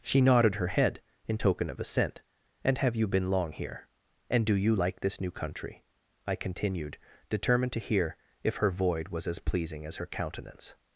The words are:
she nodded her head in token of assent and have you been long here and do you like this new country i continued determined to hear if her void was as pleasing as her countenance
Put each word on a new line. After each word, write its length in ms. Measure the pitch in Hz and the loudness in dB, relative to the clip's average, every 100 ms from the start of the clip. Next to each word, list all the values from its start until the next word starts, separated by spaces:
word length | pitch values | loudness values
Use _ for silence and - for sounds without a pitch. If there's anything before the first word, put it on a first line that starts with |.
she 180 | - 135 | 2 4
nodded 340 | 131 123 113 | 6 8 6
her 120 | 107 90 | 4 0
head 340 | - 117 - _ _ - | 2 2 0 _ _ -6
in 100 | 110 | 0
token 340 | 101 90 82 | 2 2 -4
of 100 | 67 | -4
assent 420 | - - 92 - _ _ _ _ | -2 0 0 -4 _ _ _ _
and 140 | - 131 | -2 0
have 180 | 131 117 | 0 0
you 120 | 107 | 0
been 220 | 98 92 | 2 2
long 220 | 95 82 | 0 -2
here 360 | - 71 - - _ _ _ _ | -6 -8 -10 -16 _ _ _ _
and 160 | 120 107 | 0 2
do 80 | |
you 220 | 101 104 | 2 4
like 260 | 107 90 - | 2 0 -2
this 200 | 98 - | -4 -2
new 100 | 92 | -6
country 520 | - 76 - - - _ _ _ _ - | -4 -8 -6 -10 -12 _ _ _ _ -6
i 80 | |
continued 640 | 95 98 87 101 90 76 - - - _ | -4 -4 -4 -2 -2 -6 -10 -20 -20 _
determined 440 | 107 - 123 123 | -2 2 2 0
to 60 | 117 | -4
hear 380 | - 104 82 - _ _ | 0 0 0 -6 _ _
if 140 | - - | -4 0
her 140 | 101 | -2
void 380 | 92 92 82 80 | 2 0 0 -4
was 180 | 85 85 | -4 -4
as 120 | 85 | -2
pleasing 460 | - 92 80 76 | 0 0 -4 -6
as 120 | 78 - | -8 -8
her 80 | 87 | -8
countenance 680 | - 82 - 52 - - - _ | -6 -6 -6 -14 -12 -14 -14 _